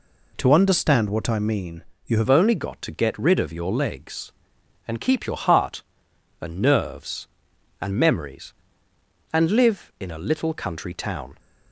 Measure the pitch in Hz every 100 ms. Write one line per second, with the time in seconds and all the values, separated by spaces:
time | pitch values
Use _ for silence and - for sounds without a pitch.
0 | _ _ _ - 127 156 190 180 - 131
1 | 104 107 117 110 104 107 90 85 - _
2 | - 110 113 139 208 185 - - - 80
3 | 113 110 127 180 78 80 87 117 131 78
4 | - - - _ _ _ _ _ - 113
5 | - 262 - 85 - 156 - - _ _
6 | _ _ _ _ 82 87 120 127 73 67
7 | - - - _ _ _ _ _ 101 98
8 | 160 98 73 67 - _ _ _ _ _
9 | _ _ _ 160 165 220 240 202 - _
10 | 87 80 95 151 160 160 - 101 92 85
11 | - 85 65 - _ _ _